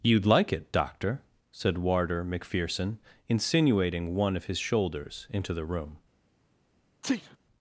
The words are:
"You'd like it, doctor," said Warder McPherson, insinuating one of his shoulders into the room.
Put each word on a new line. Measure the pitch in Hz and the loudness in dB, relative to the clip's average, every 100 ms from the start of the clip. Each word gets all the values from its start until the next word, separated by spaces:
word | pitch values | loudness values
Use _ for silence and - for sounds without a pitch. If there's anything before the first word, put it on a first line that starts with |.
"You'd | 117 110 | 6 4
like | 101 131 208 | 6 4 4
it, | 80 - | -4 -2
doctor," | 87 69 - 92 139 _ _ _ | -2 -2 -4 -4 -4 _ _ _
said | - - 87 | -2 0 0
Warder | 87 92 87 85 | 0 2 0 -2
McPherson, | 90 87 - 92 85 - 92 110 - - - | -4 -6 -4 -4 -2 -4 -4 -6 -16 -20 -2
insinuating | 117 - 165 151 101 90 85 85 | -2 2 2 4 4 2 -2 -4
one | 90 101 | 0 0
of | 92 | 0
his | - 92 | -4 -6
shoulders | - 113 92 78 71 - - | -2 0 0 -4 -10 -14 -8
into | 104 92 | -6 -4
the | 82 | -6
room. | 80 87 76 78 _ _ _ _ _ _ _ _ _ _ - 247 - - _ _ | -4 -6 -6 -16 _ _ _ _ _ _ _ _ _ _ -4 -4 -6 -20 _ _